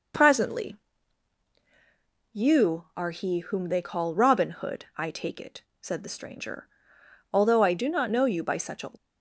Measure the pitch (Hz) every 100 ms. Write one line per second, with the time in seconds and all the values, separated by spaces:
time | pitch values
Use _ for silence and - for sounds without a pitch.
0 | _ - 294 277 196 - - 202 _ _
1 | _ _ _ _ _ _ _ _ _ _
2 | _ _ _ 202 247 311 185 165 - -
3 | 175 170 190 175 170 190 175 180 175 175
4 | 170 165 254 254 156 165 - - - -
5 | 160 - 165 - - - _ _ - 175
6 | 190 - - - - - - _ _ _
7 | - - _ 196 208 233 190 175 262 339
8 | 233 233 269 170 151 151 - 147 - -
9 | _ _